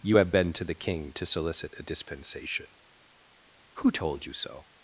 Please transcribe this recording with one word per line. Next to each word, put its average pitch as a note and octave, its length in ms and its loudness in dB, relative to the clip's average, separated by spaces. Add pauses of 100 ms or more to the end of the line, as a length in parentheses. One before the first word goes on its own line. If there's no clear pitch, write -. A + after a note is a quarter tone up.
"You G#2+ 140 6
have F#2+ 160 8
been F2+ 220 4
to - 100 -4
the E2 120 -4
king D#2+ 360 -4
to - 140 -6
solicit D#2+ 540 -2
a - 40 -14
dispensation?" - 840 -6 (1080)
"Who C4+ 140 4
told C#2 360 -2
you - 80 -10
so?" - 340 -8 (160)